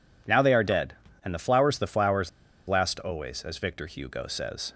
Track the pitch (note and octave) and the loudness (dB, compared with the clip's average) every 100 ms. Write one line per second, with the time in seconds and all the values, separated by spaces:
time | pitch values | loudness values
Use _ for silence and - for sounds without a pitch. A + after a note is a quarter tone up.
0 | _ _ - A#2 C#3 B2 G#2 F#2 C#2+ - | _ _ 2 4 6 4 4 0 0 -10
1 | - - G2 E2+ - B2+ C#3+ - G2+ G#2+ | -20 -12 -8 -6 2 4 4 0 -2 0
2 | G2+ G2 F#2 _ _ _ - F#2+ F2+ - | 2 2 -2 _ _ _ 0 0 2 -2
3 | F#2 E2 C2 - D#2+ E2 F#2+ - D2+ - | -8 -8 -8 -10 -12 -6 -6 -6 -12 -10
4 | C2+ C2 - - A#1+ G1+ - | -10 -8 -8 -8 -8 -8 -12